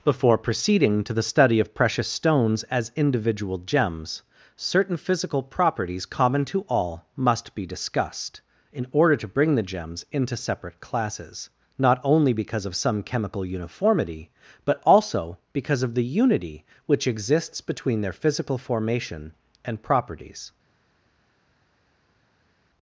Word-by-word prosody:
Before 125 -6 +4
proceeding 115 - +2
to 115 - -6
the 115 - +1
study 115 +1 +5
of 110 - -1
precious - - +1
stones 115 -9 +2
as 120 -3 -2
individual 115 -9 0
gems, 90 - -2 0.3
certain 190 0 +1
physical 165 -5 -1
properties 95 - -1
common 135 +2 +1
to 195 +6 -2
all 85 -1 -2
must 120 -3 +1
be 100 -4 -7
discussed, - - -4 0.3
in 125 - -7
order 155 0 +6
to 110 - -8
bring 145 +8 +2
the 115 - +2
gems 85 -3 -8
into 130 -4 -2
separate 90 -4 -6
classes, 110 -1 -6 0.3
not 130 -1 +4
only 145 -1 +5
because 110 -2 -3
of 95 -2 -4
some 105 +1 0
chemical 105 -5 -4
uniformity, 90 - -1 0.3
but - - 0
also 195 - +5
because 140 -2 -1
of 120 -2 -2
the 125 -1 +1
unity 125 - +1 0.2
which - - +2
exists 130 +7 0
between 115 -5 -3
their 95 -3 -3
physical 145 -3 -1
formation 115 -10 -4 0.3
and - - -6
properties. - - -3
115 Hz, 130 wpm, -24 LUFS, 100-140 Hz, 0.3 s, order